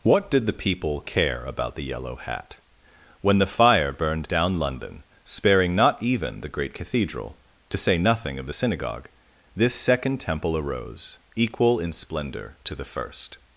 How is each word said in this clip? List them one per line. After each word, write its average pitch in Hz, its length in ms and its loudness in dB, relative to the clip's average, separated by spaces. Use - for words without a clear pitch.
What 147 280 4
did 127 160 4
the - 140 -2
people 78 400 -2
care 65 440 0
about 60 300 -6
the 73 80 -8
yellow 64 320 -8
hat? 57 400 -10
When 101 160 4
the 98 80 6
Fire 98 460 4
burned 78 360 -2
down 90 300 0
London, 67 460 -6
sparing 92 500 4
not 123 260 4
even 82 400 -2
the 73 80 -8
great 71 240 -4
Cathedral, 73 640 -4
to - 80 -2
say 95 220 4
nothing 87 420 0
of 65 80 -8
the 73 60 -4
Synagogue, 67 560 -4
this 117 180 2
second 131 460 0
Temple 80 360 -2
arose, 62 600 -6
equal 117 440 2
in 85 120 -2
splendor 64 720 -6
to - 120 -4
the 69 100 -8
first. - 520 -8